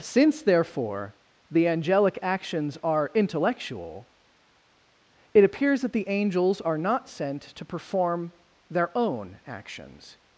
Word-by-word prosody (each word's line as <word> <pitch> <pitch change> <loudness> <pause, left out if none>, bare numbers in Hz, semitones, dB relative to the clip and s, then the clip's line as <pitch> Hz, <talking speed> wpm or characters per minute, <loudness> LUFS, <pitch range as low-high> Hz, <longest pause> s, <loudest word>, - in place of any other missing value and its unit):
Since 300 +4 +3
therefore 120 - 0 0.3
the 165 0 +3
angelic 185 +4 +2
actions 185 -6 -3
are 155 -3 0
intellectual, 215 +2 -2 1.3
it 210 - +10
appears 275 +6 +2
that 250 -3 -3
the 210 -5 -2
angels 200 -1 +1
are 165 -1 -1
not 235 +10 -1
sent 145 - -7
to - - -13
perform 175 0 -3 0.4
their 170 +2 -1
own 120 - -3
actions. - - -15
180 Hz, 115 wpm, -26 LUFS, 160-205 Hz, 1.3 s, it